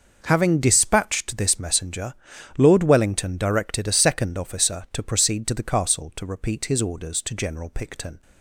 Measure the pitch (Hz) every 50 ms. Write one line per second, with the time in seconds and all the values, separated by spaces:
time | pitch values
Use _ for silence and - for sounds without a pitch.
0 | _ _ _ _ - - 160 165 185 180 165 147 131 127 - - - - - 214
1 | - - - - - - 120 110 104 - - - 92 82 - - 95 90 87 90
2 | 95 123 - _ _ - - - - - - - 131 151 180 190 175 151 147 123
3 | 110 101 98 - - 92 90 90 107 98 104 110 104 - - - 98 104 101 -
4 | - 156 - - 120 90 87 95 90 - - - - - 98 87 90 _ - -
5 | 104 - 113 104 - - 110 107 110 - 120 - 110 - - 110 92 - - -
6 | - 85 _ - 98 92 95 - - 113 110 - - - 139 123 113 92 87 80
7 | 80 80 82 - - - 117 98 - - 80 80 85 82 _ - 117 - - -
8 | - 87 80 82 _ _ _ _